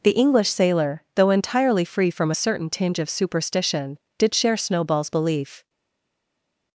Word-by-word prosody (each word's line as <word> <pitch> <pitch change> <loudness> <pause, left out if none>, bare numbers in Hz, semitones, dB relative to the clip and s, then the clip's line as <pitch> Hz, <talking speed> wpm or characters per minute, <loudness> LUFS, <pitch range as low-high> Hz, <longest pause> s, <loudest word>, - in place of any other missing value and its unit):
The 205 - +6
English 240 -2 +3
sailor, 160 -5 0
though 195 -1 +5
entirely 200 0 +2
free 185 +1 0
from 165 -2 -2
a 155 - -1
certain 170 -3 -2
tinge 180 0 -2
of 155 -1 -4
superstition, 165 -5 -2 0.2
did 220 0 +2
share 230 -2 +3
Snowball's 160 -7 -2
belief. 155 -3 -3
180 Hz, 140 wpm, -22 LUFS, 160-205 Hz, 0.2 s, The